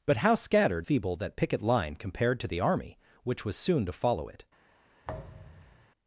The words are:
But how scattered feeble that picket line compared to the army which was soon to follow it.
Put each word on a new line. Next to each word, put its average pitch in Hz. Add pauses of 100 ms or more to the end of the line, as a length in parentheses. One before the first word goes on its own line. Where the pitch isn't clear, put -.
But 139
how 208
scattered 131
feeble 92
that 87
picket 139
line 101
compared 120
to -
the 90
army 127 (260)
which 120
was 101
soon 151
to 87
follow 90
it. - (1600)